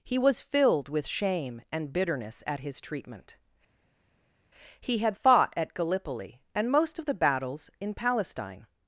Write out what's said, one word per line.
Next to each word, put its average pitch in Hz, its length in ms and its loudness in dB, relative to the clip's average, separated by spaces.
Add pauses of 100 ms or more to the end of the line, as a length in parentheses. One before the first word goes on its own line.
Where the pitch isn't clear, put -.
He 254 140 -2
was 262 240 4
filled 208 480 2
with 147 180 -2
shame 147 540 -2 (100)
and 156 220 -6
bitterness 147 540 -2
at 143 140 -4
his 139 200 -6
treatment. - 560 -10 (1400)
He 240 180 -2
had 214 180 0
fought 240 440 4
at 160 180 -4
Gallipoli 143 720 -4 (100)
and 226 160 0
most 311 280 2
of 302 80 -8
the 277 80 -2
battles 135 560 0 (100)
in 202 140 -6
Palestine. 139 720 -4 (220)